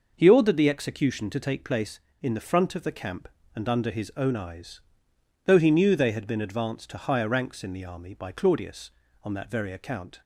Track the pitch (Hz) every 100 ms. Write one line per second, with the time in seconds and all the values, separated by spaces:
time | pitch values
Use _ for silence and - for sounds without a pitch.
0 | _ _ 170 254 220 156 147 143 - -
1 | 139 - 104 139 - 135 - 120 107 -
2 | _ _ 135 107 - 175 185 175 160 -
3 | 104 92 - _ _ - 107 120 113 107
4 | 101 - 135 120 87 85 87 - _ _
5 | _ _ _ _ - 190 160 156 202 170
6 | 123 107 104 110 104 107 113 117 - -
7 | - 127 107 127 127 - 101 95 90 87
8 | 87 104 92 - 190 139 87 - - _
9 | _ _ 104 98 98 117 101 95 - 113
10 | 95 -